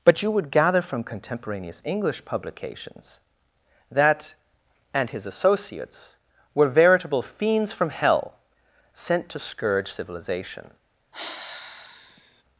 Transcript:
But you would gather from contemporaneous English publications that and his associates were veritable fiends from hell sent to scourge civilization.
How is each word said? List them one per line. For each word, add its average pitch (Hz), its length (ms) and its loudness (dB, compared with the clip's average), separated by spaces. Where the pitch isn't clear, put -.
But 175 200 6
you 214 80 0
would 180 200 -2
gather 175 300 4
from 127 220 -6
contemporaneous 101 800 -10
English 180 400 -4
publications - 920 -10
that 147 420 2
and 131 160 0
his 107 160 -8
associates - 920 -2
were 147 120 6
veritable 156 540 6
fiends 214 500 -2
from 165 180 -2
hell 120 460 2
sent - 360 -4
to 151 100 -8
scourge 98 500 -2
civilization. 90 840 -8